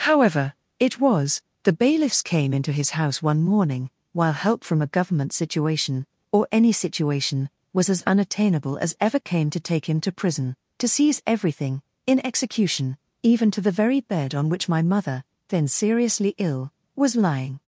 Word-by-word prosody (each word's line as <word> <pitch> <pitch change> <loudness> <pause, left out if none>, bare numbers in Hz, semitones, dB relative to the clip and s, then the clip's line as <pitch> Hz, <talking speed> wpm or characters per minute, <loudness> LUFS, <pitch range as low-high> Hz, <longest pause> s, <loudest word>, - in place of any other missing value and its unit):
However 205 - +4 0.2
it 250 0 +1
was, 175 - +2 0.2
the 195 -5 +2
bailiffs 280 - +3
came 145 -5 0
into 135 +2 -1
his 145 -1 0
house 155 -1 -1
one 155 0 +2
morning, 155 -10 +1 0.2
while 165 -2 +2
help 200 +10 0
from 165 -4 0
a 150 - -1
government 175 -3 -1
situation, 155 -4 -1 0.2
or 210 +1 +3
any 225 +1 +6
situation, 145 -7 -1 0.2
was 185 -2 +2
as 190 -3 +1
unattainable 190 -7 +1
as 170 -1 -2
ever 220 +7 +2
came 165 - -1
to 175 - -4
take 160 -2 -3
him 160 -1 0
to 180 +2 -4
prison: 140 -9 -2 0.2
to 245 - 0
seize 290 +3 +3
everything, 150 -11 -1 0.2
in 260 0 +3
execution, 200 - -1 0.3
even 230 -2 +4
to 205 - -3
the 205 -2 0
very 245 +6 +3
bed 155 - -4
on 145 +2 0
which 180 +2 -2
my 160 -1 +2
mother 165 -8 -1 0.3
(then 165 -7 +1
seriously 215 - +1
ill) 140 -8 -3 0.2
was 275 -3 +2
lying. 140 - 0
170 Hz, 170 wpm, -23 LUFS, 145-215 Hz, 0.3 s, any